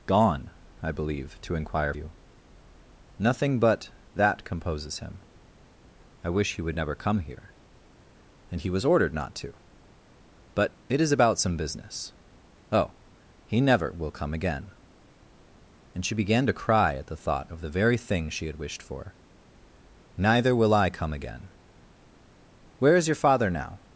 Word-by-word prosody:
"Gone, - - +3 0.3
I - - -3
believe, 75 -1 -6
to 90 - -5
inquire 75 -2 -2
you. 75 +2 -11 1.1
Nothing 125 +4 +1
but 115 -1 +3 0.3
that - - +3
composes 80 -3 -6
him. - - -14 1.0
I 85 - -4
wish 100 +3 0
he - - -7
would 80 -1 -4
never 75 -3 -3
come 105 0 0
here. 80 - -13 1.0
And 85 - -7
he 95 - -3
was 95 +1 -1
ordered - - +4
not - - -6
to. - - -9 1.0
But - - 0
it 135 +5 +2
is 155 -2 +3
about 120 -6 +5
some 90 -4 +1
business. 80 -3 -7 0.6
Oh, - - +3 0.5
he 115 +4 +1
never 130 -4 +4
will 80 -2 -7
come 75 +1 -7
again." 80 -4 -4 1.2
And 90 0 -5
she 110 - -1
began 110 +5 +3
to - - +2
cry 105 -10 +3
at - - -11
the - - -10
thought - - -3
of 85 0 -13
the 80 - -7
very 115 +8 +3
thing 100 -9 -3
she 80 - -5
had 75 -1 -8
wished 75 -2 -8
for. - - -13 1.0
"Neither 120 +6 +4
will 110 -2 +5
I 100 -4 +5
come 80 -4 -5
again. 70 - -11 1.3
Where 145 +7 +7
is 175 -3 +4
your 155 - +2
father 125 -8 +4
now?" 80 -6 -6
90 Hz, 155 wpm, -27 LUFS, 80-115 Hz, 1.3 s, Where